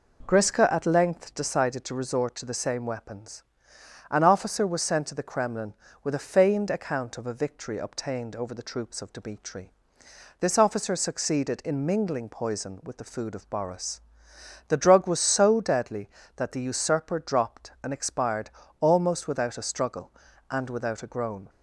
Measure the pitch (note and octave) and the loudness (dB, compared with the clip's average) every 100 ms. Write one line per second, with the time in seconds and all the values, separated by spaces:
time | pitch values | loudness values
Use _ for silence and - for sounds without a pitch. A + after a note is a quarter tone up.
0 | _ _ - F#3+ G3+ - A3+ E3 E3 E3+ | _ _ 2 4 4 2 2 2 2 4
1 | F3 E3 - - C#3+ D3+ B2+ C3 - B2+ | 4 0 -10 -8 -2 0 0 -2 -8 -8
2 | B2+ C3 B2 - B2 A#2+ C3+ B2 A#2 A2 | -2 0 -2 -4 -8 -4 -2 -4 -4 -8
3 | - G2+ G#2 - _ _ _ - - - | -10 -16 -14 -20 _ _ _ -20 -20 -20
4 | - D3+ E3 G3 G#3+ - G3 E3+ - D#3+ | -4 4 6 6 0 -2 -2 -2 0 -2
5 | D3+ C#3+ - - B2 A2+ G#2+ - - - | -2 -10 -8 -4 -4 -4 -8 -12 -20 -8
6 | C#3+ C#3 - G3 F#3+ G#3 G3+ - - C#3+ | -6 -6 2 6 6 4 -2 -4 -2 -4
7 | A#2+ - A#2+ A#2+ D3 - - G#2 F#2 - | -4 -8 -8 -4 -4 -4 -6 -6 -6 -8
8 | - B2+ A#2 A2 A#2+ A#2 - B2+ A2+ - | -6 -6 -6 -6 -8 -8 -8 -6 -6 -10
9 | G2 - G#2+ G#2 - G2 F#2+ _ _ _ | -12 -12 -10 -12 -12 -14 -14 _ _ _
10 | - - - _ F3+ A#3 G#3+ G#3+ - F3+ | -20 -20 -20 _ 0 4 4 2 -2 -2
11 | - - - D3+ C3+ D#3+ - C#3 C#3+ G#3 | -2 -4 0 0 0 -4 -2 -2 0 0
12 | G3 C3+ A2+ - A2+ G2+ G2 F#2+ A#2 - | 0 -4 -6 -6 -4 -4 -6 -12 -14 -14
13 | A2+ - A2 G2 - G#2+ F#2+ F#2 - - | -10 -6 -6 -8 -6 -6 -6 -8 -10 -10
14 | - _ - - - - _ D3+ F3 F#3+ | -16 _ -20 -20 -20 -20 _ 4 8 8
15 | F#3 E3+ - - G3+ A3+ F#3+ C3 A#2 G#2+ | 8 0 2 6 6 6 2 0 0 -8
16 | G2 - - - B2 C3 B2+ A#2+ - D#3 | -10 -18 -20 -6 -6 -4 -4 -2 0 0
17 | - E3 - C3+ A#2 - - - B2+ C#3 | 0 -6 0 2 2 -6 -20 -12 -8 -6
18 | - - B2 A2 A#2 - - _ D#3 F3+ | -4 -2 0 -2 -6 -16 -20 _ 4 6
19 | F3 E3+ - C3+ A#2+ - - - B2 F2+ | 4 -2 -4 -2 -2 -4 -8 -4 -4 -4
20 | F2+ _ - - _ C3+ B2+ A#2+ A#2+ A2 | -14 _ -20 -20 _ -6 -4 -4 -4 -6
21 | A#2 B2+ A#2 G2 G2 _ | -8 -6 -4 -6 -14 _